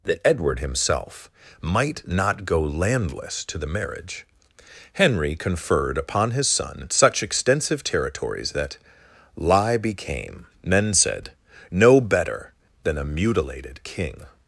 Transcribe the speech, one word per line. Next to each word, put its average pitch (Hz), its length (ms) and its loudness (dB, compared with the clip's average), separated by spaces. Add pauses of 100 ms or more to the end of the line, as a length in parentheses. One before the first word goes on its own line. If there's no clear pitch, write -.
That - 200 -2
Edward 76 360 2
himself 67 680 -4 (320)
might 113 460 -2
not 95 380 -2
go 82 160 0
landless 87 840 -2
to - 120 -10
the 78 100 -6
marriage, - 580 -8 (680)
Henry 87 420 2
conferred 80 640 -2
upon 104 340 0
his 135 160 -2
son 69 420 -4
such - 320 4
extensive 139 640 0
territories 62 680 -4
that 71 240 -4 (580)
lie 98 420 2
became, 71 720 -6 (160)
men 101 300 2
said, - 380 2 (380)
no 117 300 8
better 90 540 0 (320)
than 76 120 0
a 71 80 -4
mutilated 73 760 -2
king. - 420 -8 (220)